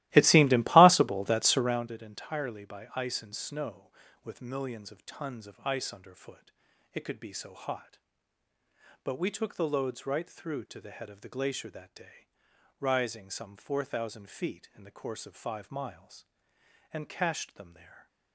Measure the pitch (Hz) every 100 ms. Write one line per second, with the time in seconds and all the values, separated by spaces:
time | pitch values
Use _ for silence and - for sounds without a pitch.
0 | _ 156 - 160 139 123 110 165 180 -
1 | 113 98 101 113 - 135 123 120 117 110
2 | 110 107 - 156 135 107 101 101 110 -
3 | 127 - 104 101 - 147 135 95 - -
4 | - _ 117 - 123 135 135 113 101 101
5 | - - 143 120 104 - 139 135 - 101
6 | 92 90 - 92 - _ _ _ _ 165
7 | 151 113 107 92 104 95 - 113 - _
8 | _ _ _ _ _ _ _ _ - -
9 | - 131 190 - 220 - 156 143 131 123
10 | 139 143 175 - 170 143 104 107 104 -
11 | 104 101 113 127 139 131 110 92 92 -
12 | - - _ _ _ _ _ _ 139 131
13 | 120 107 98 - 101 101 - 139 135 117
14 | 113 110 101 - 170 170 - - 101 -
15 | 127 110 101 - 123 107 98 139 131 85
16 | 95 - _ _ _ _ _ _ _ 160
17 | 147 - 175 156 - - 90 82 85 -
18 | - _ _